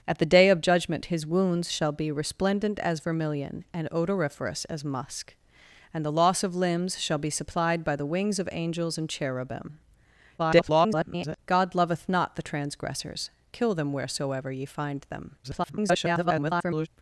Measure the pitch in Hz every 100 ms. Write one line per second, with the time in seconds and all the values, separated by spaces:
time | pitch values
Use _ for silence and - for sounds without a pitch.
0 | - 165 156 180 190 180 180 175 - 160
1 | - 170 151 175 190 175 170 - 156 147
2 | 156 147 151 - 190 202 208 208 - 160
3 | 170 165 156 147 139 - - 175 156 165
4 | 170 196 143 - 117 - - 160 143 135
5 | 131 - - - _ _ - - - 165
6 | 151 151 175 180 196 175 180 170 185 -
7 | - 151 151 - 151 180 165 170 160 143
8 | 143 175 208 202 175 165 165 165 165 160
9 | 156 - 143 127 127 120 - 151 _ _
10 | _ _ - - 165 165 - 156 180 160
11 | 165 175 151 - - 185 185 180 170 165
12 | - 185 160 - - 151 143 - - 139
13 | 147 - - _ _ - 233 170 143 139
14 | 131 - 139 135 135 131 139 - 147 143
15 | - - - - 131 - 175 160 208 -
16 | 147 139 175 160 147 175 180 156 160 _